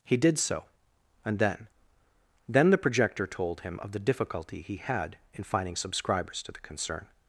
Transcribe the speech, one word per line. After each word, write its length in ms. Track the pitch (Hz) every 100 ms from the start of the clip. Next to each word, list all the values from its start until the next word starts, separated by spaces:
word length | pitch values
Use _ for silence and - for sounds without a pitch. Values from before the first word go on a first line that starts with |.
He 140 | - 127
did 220 | 160 156
so, 260 | - 80 - _ _ _ _ _
and 160 | 110 104
then 280 | 104 - 113 _ _ _ _ _ _ _ -
then 200 | 123 175
the 80 | 190
projector 480 | 147 120 110 -
told 360 | 95 - 87 85
him 160 | 90 87
of 140 | 101
the 80 | 101
difficulty 600 | 104 127 110 90 80 82
he 160 | 82 98
had 400 | - 117 80 - _
in 100 | -
finding 320 | 98 101 92 85
subscribers 640 | 92 - - 95 82 -
to 100 | -
the 80 | -
concern. 500 | - 76 - 80 - _